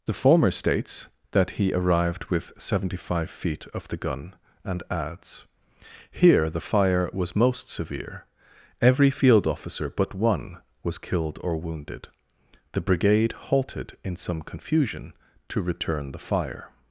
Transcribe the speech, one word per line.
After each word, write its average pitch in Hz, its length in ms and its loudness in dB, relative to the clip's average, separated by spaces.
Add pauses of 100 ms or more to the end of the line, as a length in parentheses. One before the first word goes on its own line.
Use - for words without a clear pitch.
The 107 80 -2
former 139 360 6
states - 580 -2 (220)
that 95 220 2
he 95 220 0
arrived 87 520 0
with - 320 -2
seventy 95 400 -2
five 85 320 -4
feet - 380 -6
of - 200 -10
the 87 100 -6
gun, 73 380 -6 (280)
and 90 260 -4
adds: 82 560 -6 (640)
"Here 95 400 6
the 82 100 -4
fire 92 540 2
was 90 220 -2
most 123 340 2
severe. - 560 -6 (560)
Every 135 300 6
field 120 340 6
officer 78 440 -4
but - 260 -2
one 90 460 -2 (220)
was 85 140 -2
killed 80 460 -4
or 85 140 -2
wounded. 80 500 -8 (640)
The 95 100 -2
brigade 104 520 2
halted - 680 -4
in 92 120 -4
some 82 260 -4
confusion 85 720 -4 (360)
to 104 120 -2
return 80 500 -4
the - 80 -10
fire." 76 520 -4 (180)